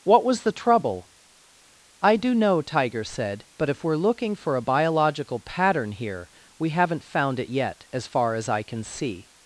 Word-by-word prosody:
"What 230 +6 +7
was 250 -2 +1
the 220 - +1
trouble?" 210 - +2 0.9
"I 205 +3 +7
do 250 +3 +1
know," 205 -8 +4
Tiger 130 -7 -1
said, 100 0 -6
"but 155 -2 0
if 145 - -3
we're 160 -2 +1
looking 220 +6 0
for 160 - -2
a 125 - 0
biological 150 0 +1
pattern 180 - +1
here, 100 -5 -9 0.3
we 160 0 -1
haven't 170 -1 +1
found 135 -2 -1
it 125 - -5
yet 130 +1 -3
as 130 -5 -5
far 115 +2 0
as 110 0 -5
I 105 - 0
can 110 +1 -9
see." 105 - -8
150 Hz, 185 wpm, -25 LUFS, 115-190 Hz, 0.9 s, What